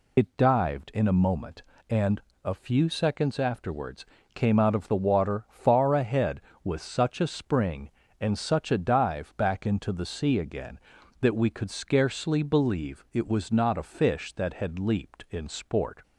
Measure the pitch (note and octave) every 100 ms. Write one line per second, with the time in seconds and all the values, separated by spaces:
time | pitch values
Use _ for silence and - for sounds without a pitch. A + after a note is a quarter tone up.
0 | _ - A2+ - B2+ B2 E2+ C#2 - -
1 | G#2+ F#2 F#2 E2+ - - - - _ A2+
2 | G2+ G#2 _ _ - F#2+ - B2 D#3+ -
3 | D#3+ - D3 - B2+ A#2+ F#2+ D2 C2+ C2+
4 | - _ _ - A#2 A2 G#2+ G#2+ - G2
5 | G2 G2+ F#2+ G#2 - - - A#2+ C3+ D3
6 | A#2 C3+ G2 C#2+ - _ F#2+ D#2 - -
7 | A#2+ - E3+ - - C#3 G2 C#2+ C#2+ _
8 | _ _ G#2+ G2+ - D#3 - A2+ F2 B2+
9 | A2+ D2+ - - G2+ G2 G#2+ G2+ - F2+
10 | F2 - D3 A#2 D2+ C#2 B1+ B1 _ -
11 | - _ B2 G#2+ A2+ - G#2 - - C3+
12 | C3+ - - D3+ D3 D3+ C3+ F2+ D2 C2+
13 | _ A#2+ G#2+ A2 - A2+ A#2 G2+ - -
14 | C#3 D2 - - F2+ - F#2+ F2 G2+ G#2+
15 | - - - E2+ D2+ - - A2+ C#2 -
16 | _